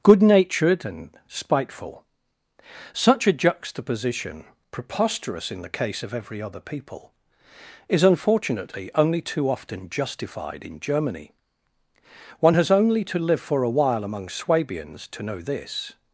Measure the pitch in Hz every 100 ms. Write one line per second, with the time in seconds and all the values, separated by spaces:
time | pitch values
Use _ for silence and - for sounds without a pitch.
0 | - 202 214 202 185 - 160 180 104 85
1 | 80 _ _ - - 139 135 - 78 -
2 | _ _ _ _ _ _ - - - -
3 | - 262 214 147 170 - - - - 113
4 | 123 - 87 78 - _ _ - - -
5 | 214 - - 87 - 95 87 - 117 -
6 | 104 120 101 107 104 95 - 147 - -
7 | - _ _ _ _ - - - - 170
8 | 185 170 - 220 - 107 90 - 95 151
9 | 156 170 - - 135 127 - 95 92 -
10 | 135 - - - 76 73 82 78 - 147
11 | 147 82 76 _ _ _ _ _ _ _
12 | _ - - - 160 170 165 196 226 226
13 | 196 175 165 160 - 139 123 127 139 113
14 | 104 104 92 - - 165 139 85 76 80
15 | - - 107 98 87 131 - - - -
16 | _